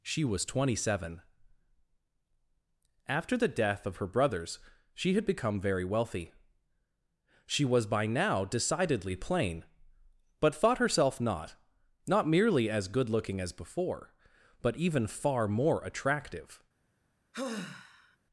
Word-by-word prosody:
She 160 - -2
was 95 - 0
twenty 130 +2 0
seven. 90 -4 -2 1.8
After 165 - -1
the 240 -2 +3
death 100 - -1
of 100 -3 -6
her 100 - -4
brothers 90 -3 0 0.3
she 185 +2 0
had 220 +2 +2
become 110 - -1
very 95 -2 0
wealthy. 105 -4 -2 1.1
She 145 - +1
was 125 -4 +3
by 105 0 0
now 110 -4 +2
decidedly 115 - 0
plain, 95 - -2 0.7
but 155 -1 +4
thought 225 +10 +4
herself 135 - +3
not 100 -9 -3 0.5
not - - +3
merely 165 - +5
as 105 -3 -1
good 125 +5 0
looking 110 -4 -2
as 90 -2 -5
before - - -6 0.5
but 120 - +1
even 150 -9 +1
far 120 0 0
more 120 +11 +2
attractive. 145 - -4
115 Hz, 120 wpm, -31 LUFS, 100-150 Hz, 1.8 s, merely